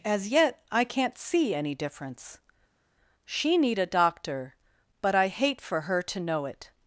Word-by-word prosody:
As 210 -2 -1
yet 310 0 +4
I 230 +2 +4
can't 245 +1 -2
see 340 -4 +1
any 145 -1 -3
difference. 140 -3 -10 0.9
She 325 +4 +1
need 245 - +2
a 185 - +1
doctor, 165 -7 0 0.5
but 195 -1 +1
I 190 0 +6
hate 270 +8 0
for 160 -3 -3
her 180 +2 -1
to 190 - -6
know 160 -4 -2
it. 135 - -12
190 Hz, 165 wpm, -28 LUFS, 155-245 Hz, 0.9 s, I